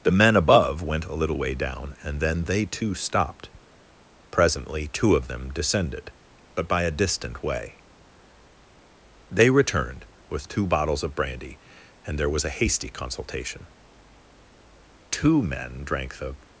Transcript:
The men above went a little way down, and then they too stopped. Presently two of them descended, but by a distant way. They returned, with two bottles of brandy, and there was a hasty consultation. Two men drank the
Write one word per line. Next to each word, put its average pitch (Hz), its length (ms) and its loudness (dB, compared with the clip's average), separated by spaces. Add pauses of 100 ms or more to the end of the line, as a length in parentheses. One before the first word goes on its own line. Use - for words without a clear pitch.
The 87 80 4
men 107 240 6
above 80 460 6
went 78 240 -2
a 76 100 -8
little 78 220 0
way 65 160 -2
down, 67 480 -6
and 73 180 -6
then 80 260 0
they 98 200 0
too 101 300 -4
stopped. - 540 -4 (800)
Presently 78 560 2
two 98 280 4
of 65 120 0
them 65 220 -8
descended, 85 640 -2 (440)
but 85 120 -2
by 87 160 0
a 80 140 -2
distant 62 460 -2
way. 60 400 -6 (1500)
They 113 200 6
returned, 67 580 0 (220)
with 73 180 -6
two 101 180 -2
bottles 76 380 0
of 78 120 -6
brandy, 67 440 -6 (460)
and 76 120 -6
there 73 120 0
was 76 140 -2
a 80 60 -2
hasty 73 400 -2
consultation. - 760 -10 (1400)
Two 151 320 4
men 64 420 -6
drank 67 320 -4
the 67 180 -8 (240)